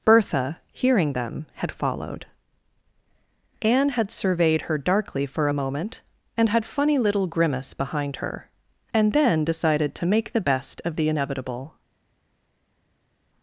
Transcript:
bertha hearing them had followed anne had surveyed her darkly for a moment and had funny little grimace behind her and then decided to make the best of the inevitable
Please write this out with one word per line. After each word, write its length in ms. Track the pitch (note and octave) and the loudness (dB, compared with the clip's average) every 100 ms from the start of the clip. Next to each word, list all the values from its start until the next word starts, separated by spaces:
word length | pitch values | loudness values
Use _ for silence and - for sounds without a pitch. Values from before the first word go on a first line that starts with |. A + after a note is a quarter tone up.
bertha 540 | - A3+ G#3+ D3 C3 E3 _ | 8 6 6 -2 -2 -6 _
hearing 420 | - B3+ A#3+ D3+ | -2 2 4 2
them 320 | B2+ A#2+ C#3 D3+ | 0 -4 -8 -10
had 160 | - F3+ | -8 -8
followed 540 | - C#3 - - - - _ _ _ _ _ _ _ _ _ _ _ _ _ | -2 -2 -2 -6 -10 -14 _ _ _ _ _ _ _ _ _ _ _ _ _
anne 300 | A3 B3+ C#4+ | 2 2 2
had 200 | B3 G#3 | 0 -2
surveyed 520 | - F#3+ E3+ D#3+ D#3 | 0 0 2 2 2
her 160 | - D3+ | 0 -4
darkly 480 | C#3 G3 G#3 C#3 C#3 | 0 0 0 -4 -4
for 220 | - D3 | -2 -2
a 40 | |
moment 520 | C#3+ C3+ C#3 G#3 - _ _ _ - | 0 -2 -4 -6 -10 _ _ _ 0
and 140 | A3+ | 2
had 160 | A3+ A3 | 2 -2
funny 320 | - D4 C#4+ | -2 0 2
little 280 | G#3+ G3+ F#3 | 2 0 -2
grimace 460 | E3 E3 B2+ B2+ | 0 0 0 -6
behind 440 | - C3 D3+ C#3+ - | -6 -4 -2 -4 -6
her 340 | A#2 - - _ _ _ _ | -8 -8 -14 _ _ _ _
and 200 | A3 G#3+ | 2 2
then 300 | C#4+ C#4 D#3+ | 4 2 2
decided 520 | D3+ D#3+ D#3+ D3+ D3 | 0 0 0 2 0
to 100 | - | -2
make 280 | F3 G#3+ A3 | 0 0 0
the 80 | A#3 | -2
best 420 | E3+ C3 - - | 0 -2 -4 -6
of 140 | F3 D#3+ | -6 -2
the 100 | D#3 | 0
inevitable 680 | D#3 C#3 C3+ B2 B2 C#3+ _ _ _ _ _ _ _ _ _ _ _ _ _ _ _ _ _ | 0 -2 -4 -6 -8 -10 _ _ _ _ _ _ _ _ _ _ _ _ _ _ _ _ _